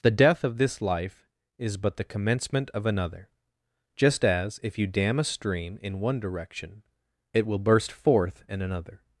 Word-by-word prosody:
The 120 - +7
death 145 +10 +6
of 120 -5 -1
this 135 -3 +1
life 95 -1 -3 0.3
is 110 -4 -4
but 100 +1 -2
the - - -3
commencement 120 +6 -1
of 105 +2 -4
another, 90 -3 -3 0.7
just 140 +1 +4
as, 100 +3 +1
if 110 -1 -6
you 105 - +1
dam 100 +7 +1
a - - +3
stream 95 - -4
in 100 -1 -7
one 125 +5 -1
direction, 95 +1 -9 0.5
it 110 -1 +4
will 105 -2 -2
burst 110 +2 +4
forth 90 +1 +2
in 95 -1 -5
another. 90 -2 -8
105 Hz, 175 wpm, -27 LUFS, 95-115 Hz, 0.7 s, The